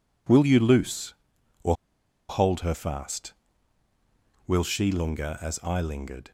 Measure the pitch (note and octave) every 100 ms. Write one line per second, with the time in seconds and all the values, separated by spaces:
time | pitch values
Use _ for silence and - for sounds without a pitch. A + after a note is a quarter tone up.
0 | _ _ - B2+ C#3+ B2+ A2+ B2+ - -
1 | - _ _ _ _ _ - E2+ _ _
2 | _ _ - - F#2+ F2+ F2 D#2+ F2+ C#2
3 | C#2 - - _ _ _ _ _ _ _
4 | _ _ _ _ - F2+ E2+ - G2+ F2+
5 | D#2+ D2+ D2 D#2 D#2+ - E2+ F2+ E2 C#2+
6 | C2 B1+ B1+